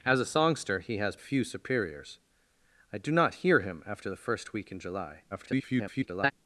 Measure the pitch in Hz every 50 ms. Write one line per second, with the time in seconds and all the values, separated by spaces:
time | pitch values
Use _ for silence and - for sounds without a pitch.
0 | _ 127 131 131 117 - - 156 156 165 156 - - - 98 92 87 - 113 98
1 | 104 101 90 - - - 135 135 110 - - 95 _ - 131 123 101 82 73 71
2 | 76 - - _ _ _ _ _ _ _ _ _ _ _ _ _ _ _ - 104
3 | - 147 156 170 165 117 - - - 180 175 123 90 92 87 78 - 101 104 -
4 | - 98 95 - - - 117 101 - - - 107 95 - 95 92 - 90 90 98
5 | 90 73 76 - _ _ 98 - - - 131 135 - - 131 127 104 95 - 135
6 | 131 - 90 92 98 139 _ _ _